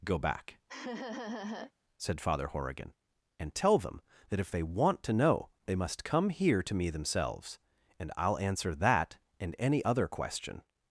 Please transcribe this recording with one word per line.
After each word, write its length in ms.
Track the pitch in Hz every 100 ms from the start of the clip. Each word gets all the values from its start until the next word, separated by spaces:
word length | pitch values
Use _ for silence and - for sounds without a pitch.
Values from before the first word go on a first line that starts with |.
"Go 140 | - 85
back," 400 | 80 - - - _ - 262 226 240 214 220 226 202 220 - _ _ _
said 240 | - 82
Father 260 | - 73 69
Horrigan, 460 | 76 65 69 - _ _ _ _ -
"and 120 | 78
tell 240 | - 190 202
them 240 | 87 - _ - _
that 100 | 98
if 140 | 95
they 100 | 87
want 400 | 82 87 165 190
to 100 | -
know 360 | 110 156 117 - _
they 100 | -
must 300 | 92 87 -
come 240 | - 156 202
here 340 | 165 185 101
to 120 | -
me 160 | 101 87
themselves, 680 | 78 76 98 65 50 - - _ _ _ _
and 140 | 80 -
I'll 220 | 90 -
answer 340 | 98 95 95
that 420 | 73 104 113 85 - _ _
and 140 | 90 -
any 260 | 123 147
other 240 | - 123 90
question." 560 | - 65 - - - _ _ _